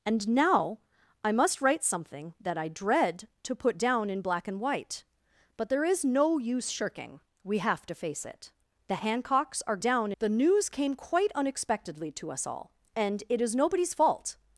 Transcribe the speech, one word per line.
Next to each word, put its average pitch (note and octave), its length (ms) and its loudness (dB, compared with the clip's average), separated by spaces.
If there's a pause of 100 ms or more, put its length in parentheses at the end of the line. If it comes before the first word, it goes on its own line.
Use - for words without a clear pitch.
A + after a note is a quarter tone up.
And G#3+ 220 0
now A#3 520 4 (440)
I G#3+ 80 2
must C4 300 4
write C4+ 220 4
something D#3+ 580 -4
that F3 160 -2
I D#3+ 100 -2
dread G3+ 600 0 (160)
to C4 120 -4
put A#3 220 0
down A3+ 320 0
in F#3+ 120 -4
black F3+ 260 -2
and G3 120 -6
white; A#3 460 -6 (520)
but A3 120 -4
there C#4+ 160 2
is F4+ 180 2
no C#4+ 360 4
use A#3+ 300 -2
shirking. C#3+ 500 -8 (240)
We G3+ 160 -2
have - 260 -2
to E3+ 100 -8
face - 300 -8
it. - 260 -16 (360)
The - 80 0
Hancocks B3 720 -2
are G#3 120 0
down! A3+ 380 0
The G#3+ 120 0
news E4+ 400 4
came C#4 260 -2
quite G4 400 0
unexpectedly G#3 760 -4
to D3+ 180 -8
us - 160 -6
all, - 240 -10 (240)
and G#3 340 0
it A#3+ 100 2
is A#3 140 0
nobody's E4 400 2
fault. - 440 0 (200)